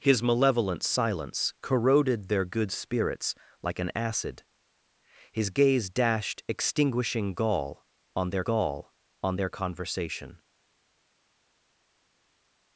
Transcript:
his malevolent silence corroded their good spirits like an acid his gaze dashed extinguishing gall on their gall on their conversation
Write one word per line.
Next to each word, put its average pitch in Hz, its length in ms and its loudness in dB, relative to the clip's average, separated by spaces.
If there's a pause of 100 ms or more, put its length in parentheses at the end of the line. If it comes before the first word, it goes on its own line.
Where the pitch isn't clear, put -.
his 127 220 4
malevolent 120 580 2
silence 98 800 -2
corroded 127 640 4
their 98 160 2
good 98 280 -2
spirits - 640 -2 (260)
like 87 160 -4
an 90 180 -2
acid 110 460 -4 (880)
his 104 200 -2
gaze 131 400 4
dashed 117 560 0
extinguishing 117 880 0
gall 85 500 -2 (300)
on 92 160 0
their 92 120 -2
gall 85 500 -2 (300)
on 92 160 0
their 95 120 0
conversation 87 920 -6 (2250)